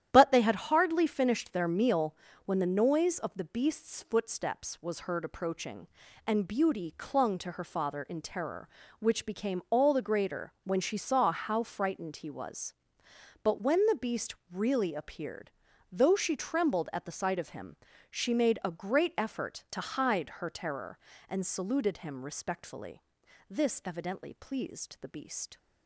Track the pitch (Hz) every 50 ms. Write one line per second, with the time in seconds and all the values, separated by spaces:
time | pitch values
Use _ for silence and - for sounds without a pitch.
0 | _ _ - 254 277 - - 247 214 220 220 190 - - 302 320 370 330 330 330
1 | 339 294 - - 262 254 233 - - - - 180 175 170 170 190 233 254 196 165
2 | 156 156 _ _ - - - - _ - 190 190 180 180 185 202 226 262 285 311
3 | 339 359 330 - - - _ 190 180 - - 233 262 311 - - - - - -
4 | - _ - 226 - - - - - 147 - _ - - - - - 170 165 -
5 | - - 175 170 160 151 - - 175 165 170 - - 139 101 98 - _ _ _
6 | - - - - _ - 214 214 196 170 214 247 320 330 285 214 175 160 - -
7 | - - - 277 262 220 190 180 - 180 165 - 175 - - 175 151 143 143 147
8 | 135 - 175 160 - - - 190 165 135 92 87 - _ _ - - - - _
9 | 214 226 226 - - - 202 - - 202 185 180 - _ 226 247 277 294 285 262
10 | 190 208 214 208 196 185 147 - - - _ _ _ 185 196 190 180 - 214 202
11 | - - 262 262 233 175 165 - - - 214 226 233 - - - 202 190 190 -
12 | 175 160 151 - - 156 131 131 117 76 - - - - _ _ _ _ _ _
13 | _ - - - - - - _ _ 214 214 - 196 262 320 370 415 440 403 247
14 | - 240 240 220 - - - _ _ _ 175 185 214 240 277 247 202 170 143 151
15 | - - - - 156 127 82 - - - _ _ _ _ _ _ _ _ 185 175
16 | 247 330 381 403 - - 311 247 - - - 330 349 302 196 175 156 - - 175
17 | _ 180 - - 196 190 190 175 156 - - 127 92 - - _ - _ - -
18 | - _ - - - 247 233 240 233 233 226 - - 185 165 - - 196 233 294
19 | 349 330 - - 214 220 - - 139 90 - - _ _ - 196 170 - - -
20 | 262 254 220 185 143 - - - 185 160 _ - - 160 143 131 98 - - _
21 | _ - - - - - - 190 180 - - - 185 196 254 285 220 202 170 -
22 | - 156 139 131 127 147 - - - - 175 _ - - - - 104 87 71 -
23 | _ _ _ _ _ _ - - _ _ 196 226 302 240 - - _ 185 160 170
24 | 160 175 190 - - - - _ - - 277 262 226 - - - - - - _
25 | - - - 151 - - - - - - - _ _ _ _ _ _